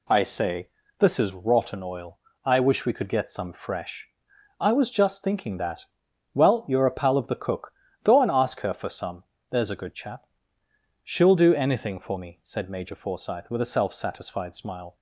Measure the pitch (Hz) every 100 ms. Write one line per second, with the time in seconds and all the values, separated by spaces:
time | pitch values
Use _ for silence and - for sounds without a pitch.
0 | _ 110 95 - 101 90 - _ _ _
1 | 185 - 101 92 104 120 - 101 92 90
2 | 87 - _ _ - 127 131 127 123 117
3 | 98 110 - - 90 - - 90 - -
4 | - _ _ _ _ _ 196 247 262 -
5 | 196 - 196 202 - 92 85 82 - _
6 | _ _ _ 131 165 226 - 131 131 -
7 | 139 139 135 - - - - _ _ _
8 | - 262 233 135 131 - 101 - 98 -
9 | 92 87 _ _ _ 123 104 98 90 -
10 | - 120 _ _ _ _ _ _ _ _
11 | - - 180 180 170 156 135 127 110 92
12 | - 95 87 - - 110 92 95 90 -
13 | 101 90 - 90 - 117 120 135 101 -
14 | 101 - - 104 90 - 107 90 90 _